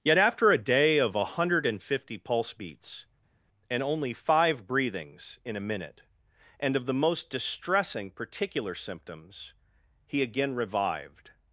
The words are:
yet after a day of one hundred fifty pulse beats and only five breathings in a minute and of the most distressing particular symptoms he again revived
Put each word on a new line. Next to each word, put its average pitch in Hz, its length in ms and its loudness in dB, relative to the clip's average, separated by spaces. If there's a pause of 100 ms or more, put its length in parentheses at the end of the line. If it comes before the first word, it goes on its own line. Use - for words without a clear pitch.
yet 156 140 4
after 220 320 4
a 180 80 6
day 135 400 4
of 113 180 2
one 101 120 2
hundred 170 400 0 (160)
fifty 127 340 -4
pulse 117 380 -2
beats - 520 -14 (640)
and 127 140 -2
only 143 300 -2
five 156 520 2
breathings 95 800 -4
in 107 140 -6
a 101 100 -4
minute 92 360 -6 (580)
and 135 160 0
of 123 80 -2
the 131 80 -2
most 156 360 0
distressing 139 800 -4
particular - 640 -6
symptoms 85 800 -12 (520)
he 139 160 -2
again 131 340 -2
revived 92 760 -4 (180)